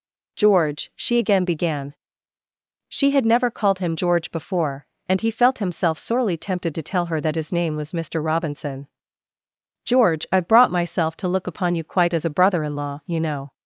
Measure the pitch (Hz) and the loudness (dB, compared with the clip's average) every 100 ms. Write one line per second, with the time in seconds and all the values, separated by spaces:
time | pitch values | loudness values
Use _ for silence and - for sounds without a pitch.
0 | _ _ _ - 208 190 156 147 - - | _ _ _ 2 4 4 2 -4 -12 -8
1 | - 240 214 196 175 160 170 147 139 - | 0 0 2 2 2 0 -2 -2 -8 -12
2 | _ _ _ _ _ _ _ _ _ - | _ _ _ _ _ _ _ _ _ 0
3 | 277 277 220 240 240 - 202 190 180 160 | 2 2 2 2 0 0 0 0 -2 -2
4 | 180 170 - 160 - 180 151 139 _ _ | 0 0 -2 -8 -4 -2 -2 -4 _ _
5 | - 190 226 - 247 262 185 - 170 160 | -4 -2 -2 2 2 2 -6 0 -2 -2
6 | - 240 233 165 - 180 170 160 - 190 | -2 0 0 -2 -2 -2 -2 -4 -2 -2
7 | 175 156 156 160 156 170 170 151 151 165 | -2 -2 -2 -2 -2 -2 0 -2 -4 -6
8 | 165 160 156 160 165 147 151 135 143 _ | -4 -4 -2 -2 -2 -6 -6 -8 -12 _
9 | _ _ _ _ _ _ _ _ - 254 | _ _ _ _ _ _ _ _ 0 4
10 | 202 160 - 190 170 226 247 175 175 - | 4 2 0 0 4 4 6 2 -2 -2
11 | 160 - 180 185 190 - 180 170 160 - | -2 -2 -2 -2 -4 -4 -2 0 0 0
12 | 175 165 160 147 190 185 151 147 143 143 | 2 2 -2 2 2 2 -2 -4 -6 -8
13 | - 165 160 143 139 _ | -4 -2 -2 -4 -8 _